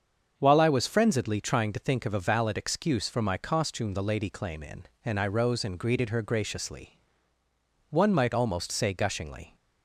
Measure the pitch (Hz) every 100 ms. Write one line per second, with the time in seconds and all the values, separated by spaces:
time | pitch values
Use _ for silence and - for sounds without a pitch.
0 | _ _ _ _ 135 147 160 131 - 208
1 | 226 131 107 107 - 123 107 110 - 127
2 | 113 101 92 110 110 101 - - 170 117
3 | - 127 104 92 - 160 156 - 113 95
4 | 101 107 101 - 95 78 78 85 - _
5 | 120 101 101 107 120 120 107 90 117 120
6 | 117 117 107 113 101 - - 71 - _
7 | _ _ _ _ _ _ _ _ _ 147
8 | 208 175 123 117 120 87 - - 107 95
9 | 101 - 78 67 - _ _ _